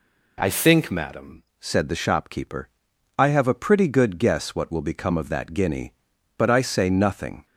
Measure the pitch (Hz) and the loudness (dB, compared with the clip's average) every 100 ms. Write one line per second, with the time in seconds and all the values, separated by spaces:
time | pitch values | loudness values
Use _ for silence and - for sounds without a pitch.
0 | _ _ _ - 98 - 160 165 - 90 | _ _ _ -4 -2 4 6 4 2 -6
1 | 71 69 69 65 _ _ - 95 73 82 | -6 -12 -18 -20 _ _ -4 -2 -2 -4
2 | - 82 - - - 65 - _ _ _ | 0 -2 -2 -10 -8 -12 -14 _ _ _
3 | _ - 139 147 127 120 - 202 180 131 | _ 0 2 2 0 -2 0 2 4 4
4 | 120 85 110 78 - 85 76 82 76 78 | 2 2 0 0 -4 -6 -4 -4 -4 -4
5 | 95 82 73 76 - 80 90 69 62 _ | -2 -2 -2 -6 -6 -2 -2 -2 -8 _
6 | _ _ _ - 117 123 127 - 92 95 | _ _ _ -2 2 2 0 0 2 2
7 | 101 - 64 50 _ | 2 0 -12 -12 _